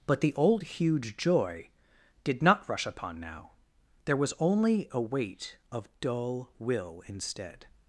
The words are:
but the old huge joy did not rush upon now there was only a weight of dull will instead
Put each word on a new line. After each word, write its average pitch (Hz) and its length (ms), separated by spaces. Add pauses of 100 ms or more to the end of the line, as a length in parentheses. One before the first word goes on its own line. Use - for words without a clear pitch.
but 143 160
the 151 140
old 190 280
huge 147 540
joy 98 540 (540)
did 127 180
not 185 260
rush 107 180
upon 87 340
now 80 320 (540)
there 147 100
was 135 240
only 208 520
a 127 80
weight 113 580 (120)
of 113 180 (120)
dull 123 580
will 95 480
instead 98 600 (220)